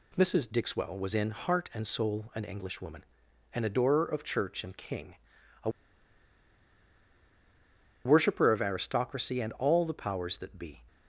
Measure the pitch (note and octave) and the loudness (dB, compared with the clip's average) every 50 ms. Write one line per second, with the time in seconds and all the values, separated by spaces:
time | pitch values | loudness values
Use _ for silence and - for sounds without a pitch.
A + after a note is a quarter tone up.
0 | _ _ - - F#3 - - A#2 - - - A#2+ - - - - - - F#2 G2 | _ _ 2 2 4 4 4 2 0 2 0 0 0 0 -2 -2 -4 -4 -4 -4
1 | F#2+ G2 G#2 G#2+ G#2 G#2+ A2 - - - F3+ F3+ - - - G#2+ A2 - - - | -2 0 2 0 0 0 -4 -4 -2 0 0 0 -2 -4 -6 -2 0 0 2 2
2 | A2+ G#2+ G#2 G#2+ G#2+ G#2+ - A2+ G#2 F#2+ F#2+ G2+ F#2+ F#2 - - F#2+ E2 D#2 D#2 | 0 0 0 -2 -6 -6 -6 -6 -6 -6 -8 -8 -8 -8 -8 -8 -10 -10 -10 -14
3 | - _ _ _ _ _ _ _ _ _ - A#2+ A#2 G#2+ G2+ B2 B2 C3 D3 D3+ | -18 _ _ _ _ _ _ _ _ _ -4 -2 -2 0 2 2 4 4 4 2
4 | E3+ F3 D3+ - - - - A#2+ G2+ F2+ - - - F#2 F#2 - - - C#3 - | 2 0 -4 -6 -4 -2 -2 -2 -2 -2 -4 -8 -10 -10 -12 -14 -10 -8 -8 -8
5 | C#2+ - - _ _ _ _ - - - - - - A2 - _ _ _ _ _ | -8 -14 -20 _ _ _ _ -20 -20 -20 -20 -6 -6 -6 -6 _ _ _ _ _
6 | _ _ _ _ _ _ _ _ _ _ _ _ _ _ _ _ _ _ _ _ | _ _ _ _ _ _ _ _ _ _ _ _ _ _ _ _ _ _ _ _
7 | _ _ _ _ _ _ _ _ _ _ _ _ _ _ _ _ _ _ _ _ | _ _ _ _ _ _ _ _ _ _ _ _ _ _ _ _ _ _ _ _
8 | _ B2 C#3+ D#3+ - G#3 - - E3 B2 A2 G#2 A2+ G2 F#2+ F2+ - - - A#2+ | _ 6 6 8 8 4 2 4 4 4 4 4 2 -2 0 -2 -2 0 0 -2
9 | B2 - - B2+ - - B2+ B2+ A2+ A2 - - B2+ C#3 E3 F3 E3+ D#3+ D#3 - | -2 -2 -2 -2 -2 -2 0 -2 -2 -4 -4 0 2 4 4 4 2 0 -6 -6
10 | - G#2 G2 F#2 F2+ F2+ - - F#2+ - - E2+ F2 D#2+ C#2 - - - _ _ | -4 -4 -4 -2 -2 -4 -4 -6 -6 -12 -10 -12 -12 -12 -12 -18 -20 -20 _ _
11 | _ | _